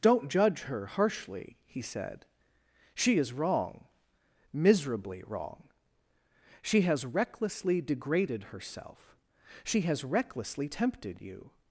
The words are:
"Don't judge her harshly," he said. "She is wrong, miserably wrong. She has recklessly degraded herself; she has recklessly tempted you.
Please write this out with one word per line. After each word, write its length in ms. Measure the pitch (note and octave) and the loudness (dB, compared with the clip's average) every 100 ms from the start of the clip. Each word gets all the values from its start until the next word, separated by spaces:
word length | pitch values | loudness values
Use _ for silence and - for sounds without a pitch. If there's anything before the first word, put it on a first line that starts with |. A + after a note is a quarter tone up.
"Don't 280 | A3 A#3+ D#3+ | 6 6 2
judge 320 | E3+ G#3+ D#3+ | 4 4 2
her 260 | - A#2 G2 | -6 -6 -4
harshly," 680 | - G#3+ - - F#2+ - - _ | 2 2 0 -10 -10 -10 -18 _
he 160 | C3 | -10
said. 440 | A#2 A2 G1+ - - _ _ _ _ _ _ | -8 -6 -8 -10 -18 _ _ _ _ _ _
"She 240 | - A#3+ G#3 | 0 4 4
is 160 | B2 | 2
wrong, 540 | B2+ E3 D#3 F2 - - _ _ _ _ _ _ | 0 0 2 0 -8 -20 _ _ _ _ _ _
miserably 720 | C#3 F3 G#3 C#3+ A2 G2 F#2 G#2 | 4 6 6 2 -4 -6 -10 -8
wrong. 400 | G2+ D#2+ - - _ _ _ _ _ _ _ _ - | -6 -6 -10 -20 _ _ _ _ _ _ _ _ -12
She 200 | - G#3+ | 2 4
has 240 | F3+ D3 B2+ | 4 0 0
recklessly 760 | D#3 A#3+ - G#3+ - F#3 F3+ | -2 -2 -4 -6 -4 0 0
degraded 640 | D3 C3 C3+ E3 F#3+ A2+ G2 | 0 -4 0 0 0 -4 -8
herself; 720 | G2 - - - - - _ _ _ - - | -12 -12 -14 -16 -20 -20 _ _ _ -20 -14
she 180 | - A3+ | -2 0
has 240 | E3+ D3 C3 | 2 -2 0
recklessly 640 | F#3+ B3+ C3 G#2+ - C#3+ | -2 -2 -6 -6 -6 -6
tempted 520 | - - - G#2 F2 | -2 -2 -2 -12 -10
you. 320 | F#2+ F#2 - _ _ | -14 -14 -18 _ _